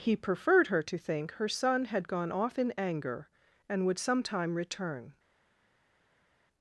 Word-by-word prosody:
He 225 -2 +4
preferred 315 - +5
her 165 -5 +3
to 180 +4 -5
think 155 -2 -4
her 215 - -2
son 255 +4 +2
had 200 -7 -3
gone 175 -3 -2
off 230 +7 -2
in 250 -2 +1
anger 150 -8 -4 0.4
and 195 -2 0
would 185 -1 +1
sometime 200 -8 0
return. 170 -7 -5
185 Hz, 145 wpm, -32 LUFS, 170-230 Hz, 0.4 s, preferred